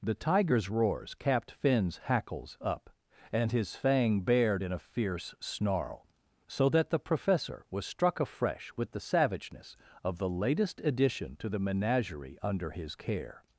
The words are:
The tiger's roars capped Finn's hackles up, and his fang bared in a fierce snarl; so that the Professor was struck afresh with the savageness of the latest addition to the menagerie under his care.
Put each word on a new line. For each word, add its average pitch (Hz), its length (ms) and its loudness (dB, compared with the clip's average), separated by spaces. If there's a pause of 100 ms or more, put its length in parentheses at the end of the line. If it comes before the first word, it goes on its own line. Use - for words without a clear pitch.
The 110 120 0
tiger's 151 540 2
roars 101 440 0
capped - 380 -2
Finn's 113 460 2
hackles 95 600 -4
up, - 300 -4 (420)
and 113 200 0
his 110 240 -2
fang 120 460 2
bared 110 420 4
in 90 100 -2
a 90 60 -2
fierce 95 640 -4
snarl; 85 680 -2 (420)
so 135 220 2
that 160 200 2
the 160 100 2
Professor - 680 -2
was 98 160 -4
struck - 340 0
afresh - 560 -4
with 117 160 -4
the 101 80 -6
savageness - 760 -2 (280)
of 90 140 0
the 92 120 0
latest 131 500 0
addition 123 580 0
to 110 120 -4
the 101 100 -2
menagerie 98 840 0
under 87 280 -2
his 80 260 -8
care. 78 480 -6 (140)